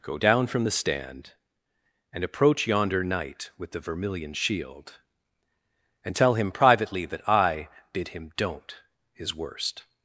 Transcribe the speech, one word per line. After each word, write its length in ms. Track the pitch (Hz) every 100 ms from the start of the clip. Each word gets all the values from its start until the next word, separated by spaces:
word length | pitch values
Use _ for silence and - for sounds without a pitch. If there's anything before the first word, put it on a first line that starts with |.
Go 160 | -
down 320 | 76 107 120 123
from 160 | 123
the 100 | 113
stand, 600 | - - 69 65 65 - _ _ _ _ _ _ _ _
and 100 | 90
approach 440 | 90 - 143 147 -
yonder 360 | 104 101 95
knight 480 | 92 92 71 - - -
with 140 | 87
the 100 | 85
vermilion 540 | 80 82 101 92 76
shield, 640 | 76 - 98 67 69 - - _ _ _ _ _ _ _ _ _ _
and 100 | -
tell 200 | 92 131
him 180 | 113 98
privately 540 | - 131 113 110 95 82
that 200 | - -
I 440 | 107 92 78 76 - _
bid 140 | 95 85
him 240 | 85 80 -
don't 400 | 101 73 - - _ _ _
his 200 | - 82
'worst'." 520 | 80 80 - - - _ _